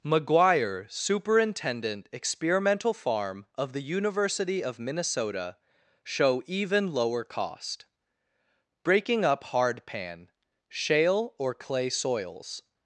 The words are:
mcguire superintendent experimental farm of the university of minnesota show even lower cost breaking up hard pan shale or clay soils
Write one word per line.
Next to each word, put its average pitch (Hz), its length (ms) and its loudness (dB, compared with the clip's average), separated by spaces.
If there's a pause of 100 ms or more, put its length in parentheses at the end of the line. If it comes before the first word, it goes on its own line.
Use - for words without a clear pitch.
mcguire 151 880 4
superintendent 190 1200 0
experimental 196 800 0
farm 101 540 -2 (100)
of 135 160 -4
the 139 120 -6
university 190 800 -2
of 123 160 -6
minnesota 113 800 -4 (460)
show 131 440 2
even 196 440 0
lower 120 320 0
cost - 600 -6 (960)
breaking 208 420 2
up 143 200 2
hard 123 420 0
pan 87 460 -10 (360)
shale 185 680 0
or 131 160 -2
clay 127 340 -4
soils 107 760 -6 (220)